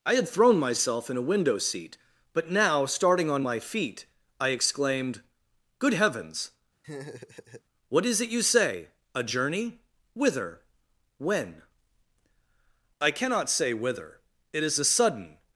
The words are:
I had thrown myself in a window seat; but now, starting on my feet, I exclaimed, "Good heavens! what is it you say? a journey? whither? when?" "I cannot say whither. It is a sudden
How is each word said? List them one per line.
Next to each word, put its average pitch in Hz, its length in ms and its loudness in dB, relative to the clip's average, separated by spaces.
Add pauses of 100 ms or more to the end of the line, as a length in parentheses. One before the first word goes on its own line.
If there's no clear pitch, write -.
I 202 100 2
had 226 120 2
thrown 220 320 6
myself 123 500 -2
in 127 80 -2
a 123 100 -2
window 156 320 2
seat; 85 360 -6 (380)
but 165 160 -2
now, 170 380 2
starting 180 420 2
on 139 140 0
my 123 180 -2
feet, 143 480 -6 (340)
I 135 100 0
exclaimed, 131 760 -2 (560)
"Good 262 140 4
heavens! 117 580 -2 (1400)
what 165 160 4
is 226 160 2
it 233 80 -2
you 226 140 -2
say? 127 480 2 (260)
a 127 80 -2
journey? 151 560 -2 (340)
whither? 135 460 -2 (560)
when?" 131 460 -4 (1400)
"I 147 100 4
cannot 208 400 -2
say 135 220 0
whither. 107 480 -6 (320)
It 151 120 -2
is 147 140 0
a 143 60 0
sudden 113 540 0 (180)